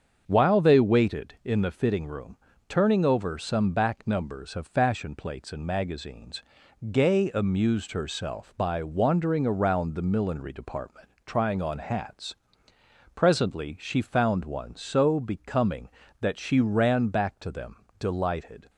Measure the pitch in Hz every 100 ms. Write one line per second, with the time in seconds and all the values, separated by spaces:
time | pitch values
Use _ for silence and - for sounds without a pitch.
0 | _ _ - 101 147 208 160 139 110 117
1 | 113 87 - - - 107 92 - 120 101
2 | 76 73 - - _ _ _ 170 208 208
3 | 156 127 95 78 - 113 104 87 113 113
4 | - 101 76 69 67 87 82 - 127 113
5 | - 71 - 69 - 78 80 95 92 76
6 | 73 58 58 - _ _ _ _ 110 104
7 | 151 196 196 107 101 95 113 113 - 90
8 | 78 - 80 55 - - 90 85 80 85
9 | 120 175 165 160 127 98 98 92 85 80
10 | 90 107 98 78 67 69 - 69 65 -
11 | - _ - - 110 98 82 78 - 117
12 | - - - - _ _ _ _ _ _
13 | - - 175 165 98 80 73 80 - 131
14 | - 123 117 98 78 69 62 60 - -
15 | 147 156 113 101 - 131 113 69 60 _
16 | - _ 101 - - 135 113 104 117 127
17 | 117 104 101 _ 87 73 60 - _ _
18 | 101 90 90 85 - - -